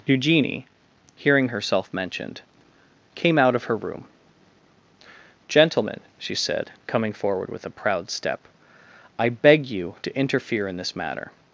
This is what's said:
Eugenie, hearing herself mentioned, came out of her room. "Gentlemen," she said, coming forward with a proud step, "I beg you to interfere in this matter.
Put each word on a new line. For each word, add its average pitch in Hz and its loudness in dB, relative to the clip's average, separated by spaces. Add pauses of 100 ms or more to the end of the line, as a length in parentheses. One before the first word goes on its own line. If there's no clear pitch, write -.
Eugenie, 139 2 (500)
hearing 139 4
herself 104 -2
mentioned, 90 -8 (720)
came 165 2
out 127 4
of 120 -4
her 117 0
room. 87 -8 (1400)
"Gentlemen," 127 2 (180)
she - -10
said, - -4 (180)
coming 110 -2
forward 98 -4
with - -12
a 92 -8
proud 98 -2
step, - -6 (720)
"I 117 2
beg 147 4
you 92 -6
to - -8
interfere 123 -2
in 90 -6
this - -8
matter. 76 -8 (220)